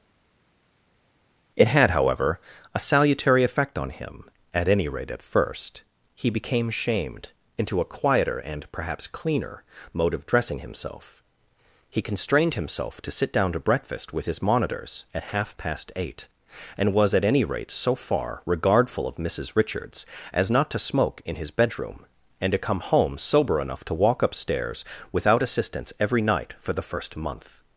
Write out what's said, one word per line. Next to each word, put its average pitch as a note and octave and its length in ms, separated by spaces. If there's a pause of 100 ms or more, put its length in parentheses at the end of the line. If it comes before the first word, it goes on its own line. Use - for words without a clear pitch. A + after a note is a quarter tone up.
(1600)
It A2+ 120
had, B2 240
however, C2+ 480 (340)
a A2 60
salutary C#3 640
effect C3+ 340
on C2 120
him, - 340 (300)
at F2 140
any F#2+ 200
rate C2 240
at A#1+ 100
first. - 640 (300)
He - 160
became A#2 400
shamed E2+ 600 (280)
into G2+ 220
a E2 60
quieter F2+ 540
and D2 320
perhaps E2 340
cleaner - 560 (300)
mode E2 220
of D2+ 120
dressing A#2 320
himself; - 640 (680)
he G#2+ 140
constrained D3+ 540
himself - 460
to - 100
sit - 200
down F#2+ 200
to D#2+ 80
breakfast - 520
with D#2 140
his E2 160
monitors G2 640 (100)
at - 180
half G#2 240
past - 380
eight, - 320 (500)
and G2+ 160
was G#2 220
at F#2+ 100
any A#2+ 200
rate B1 260
so - 240
far C2 520
regardful F#2+ 600
of C2+ 140
Missus D#2+ 360
Richards - 480 (280)
as G2 180
not C3 220
to A2 80
smoke A2+ 480
in E2 80
his D#2+ 160
bedroom, C#2 560 (340)
and F#2+ 120
to G2 60
come F#2+ 200
home E2 400
sober A2 420
enough C2+ 240
to F2 100
walk G#2 280
upstairs B1 600 (280)
without G#2+ 320
assistance - 560
every A2 240
night G2 360
for - 140
the E2 100
first - 320
month. D#2 440 (180)